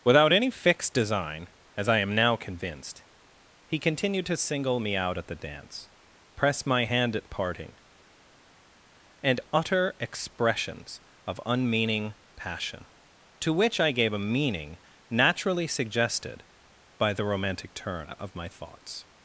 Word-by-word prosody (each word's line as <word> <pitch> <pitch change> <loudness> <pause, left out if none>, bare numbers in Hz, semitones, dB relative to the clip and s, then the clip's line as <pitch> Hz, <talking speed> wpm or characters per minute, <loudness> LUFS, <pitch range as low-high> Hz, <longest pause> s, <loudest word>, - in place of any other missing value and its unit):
Without 150 +6 +8
any 230 +8 +6
fixed 175 -9 +2
design, 95 - -1 0.3
as 100 +2 -3
I 115 -1 +6
am 100 +1 0
now 115 +1 +5
convinced, 85 -8 -9 0.6
he 160 - -2
continued 180 +5 0
to 175 -2 -1
single 135 -5 +1
me 105 -3 -2
out 90 -1 -1
at 85 - -8
the - - -8
dance, - - -12 0.5
press 140 -1 +2
my 125 -3 +3
hand 120 -1 +1
at - - -6
parting, - - -6 1.5
and 130 -2 +3
utter 185 +4 +2
expressions - - -3 0.3
of - - -6
unmeaning 110 -3 +1 0.2
passion, - - -7 0.5
to 160 - 0
which 215 +5 +3
I 160 -4 +4
gave 115 -3 +2
a 105 - -2
meaning 100 - -2 0.3
naturally 170 - +3
suggested 115 -3 -1 0.6
by 105 -1 +3
the 105 +1 -3
romantic 100 -2 -3
turn - - -8
of - - -12
my - - -9
thoughts. - - -13
120 Hz, 135 wpm, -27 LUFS, 105-155 Hz, 1.5 s, Without